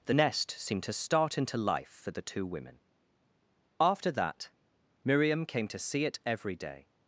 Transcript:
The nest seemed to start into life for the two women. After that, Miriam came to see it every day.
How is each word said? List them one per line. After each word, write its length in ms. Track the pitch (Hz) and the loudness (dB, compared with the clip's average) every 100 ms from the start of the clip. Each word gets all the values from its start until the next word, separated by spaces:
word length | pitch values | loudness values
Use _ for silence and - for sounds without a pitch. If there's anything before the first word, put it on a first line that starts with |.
The 80 | - | 4
nest 400 | 143 147 - - | 4 4 2 -6
seemed 320 | - - 98 | -8 -4 -2
to 80 | - | -2
start 440 | 104 - 160 160 - | -6 0 2 2 0
into 200 | 135 120 | -2 0
life 440 | 101 76 67 - | 0 0 -4 -12
for 120 | - | -8
the 100 | 87 | -8
two 240 | - 101 92 | -6 -6 -4
women. 340 | 82 64 62 _ _ _ _ _ _ _ _ _ _ | -6 -10 -18 _ _ _ _ _ _ _ _ _ _
After 320 | 170 196 185 | 4 4 0
that, 400 | 120 85 - - _ _ _ _ _ | 0 -2 -2 -16 _ _ _ _ _
Miriam 420 | 131 143 151 156 | 2 4 4 2
came 220 | 160 123 107 | -2 -2 -4
to 100 | 98 | -6
see 260 | - 143 | -4 -2
it 160 | 147 - | -2 -2
every 300 | 117 113 104 | -4 -2 -4
day. 340 | 90 76 69 _ _ | -6 -8 -10 _ _